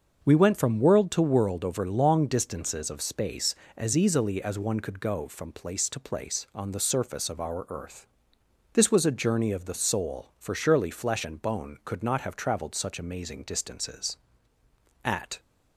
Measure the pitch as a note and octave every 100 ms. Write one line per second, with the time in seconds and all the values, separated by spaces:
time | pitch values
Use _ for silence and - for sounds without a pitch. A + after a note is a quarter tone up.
0 | _ _ - D3+ G3+ G#3 B2+ A2 C#3 G#3
1 | F#3 - D#3+ C3 G2+ F2+ F#2 F2 F#2 G#2
2 | C#3+ D#3+ C#3+ B2 - F2 E2 D#2+ D2+ D2+
3 | - - G2+ - - - - - A2+ C#3+
4 | G3+ D#3+ G#2+ F#2+ G#2 G2+ G#2+ A2 - F#2+
5 | A2 F#2+ D2 - E2 - F2 F#2+ - C3+
6 | - - - - - G#2+ G2 G2 - C3
7 | A#2+ C#2+ - D#2+ E2 E2+ - D#2+ - -
8 | _ _ _ _ _ _ _ - A3 G3+
9 | D#3 C3 A#2 A2+ A2+ F#2+ F2+ F2 - G#2+
10 | D#2+ C2 - _ - G2 - D#3 F2 -
11 | A#2 A2+ E2 D#2 G#2+ G#2+ C#2+ D2 - F#2+
12 | A2+ C3 - - - G#2 D#2 - G2 -
13 | F2 F2+ F2 C#2+ D2 E2 - - - -
14 | - - _ _ _ _ _ _ _ _
15 | - F#2 - - _ _ _